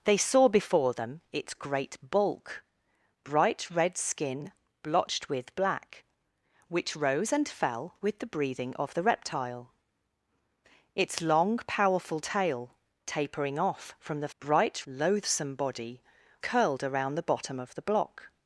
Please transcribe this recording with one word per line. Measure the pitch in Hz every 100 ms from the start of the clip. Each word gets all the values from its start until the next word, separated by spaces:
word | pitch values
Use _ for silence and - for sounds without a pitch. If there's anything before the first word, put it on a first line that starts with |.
They | - 202
saw | - 262 262
before | 202 - 165 131
them | 120 117 156 _
its | 151 -
great | - 143 139 139 -
bulk, | 131 202 202 - - - _ _ _ _ _ _
bright | - 151 185 - -
red | 175 175 -
skin | - - 143 131 180 _ _ _
blotched | 151 156 - - -
with | 135 -
black, | - 190 160 - - _ _ _ _ _ _ _
which | 175 -
rose | 156 143 139 220
and | 294 294
fell | - 147 117 160 _
with | 202 -
the |
breathing | 240 156 139 127 127
of | - 143
the | -
reptile. | 190 - - 147 123 123 123 _ _ _ _ _ _ _ _ _ _ _ _
Its | - 175 -
long, | 165 156 190 233 -
powerful | - 196 185 - 160
tail, | - 208 185 123 123 _ _ _
tapering | - 156 143 - 139 143
off | 185 - - -
from | - 151
the | 147 -
bright, | 143 151 226 - -
loathsome | 131 160 208 - - 147 131
body, | 135 123 117 127 _ _ _ _
curled | - 240 196 135
around | 139 135 135 147
the | -
bottom | 131 - 131
of | 127
the | -
block. | - 214 - - - _